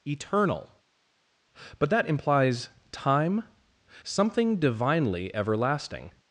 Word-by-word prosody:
Eternal! 195 +8 -2 1.0
But - - +1
that 225 -6 +3
implies 135 -5 +2 0.2
Time? 155 +10 +1 0.6
Something 220 +2 +1
Divinely 125 - 0
Everlasting. 125 +8 -2
145 Hz, 75 wpm, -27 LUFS, 125-195 Hz, 1.0 s, that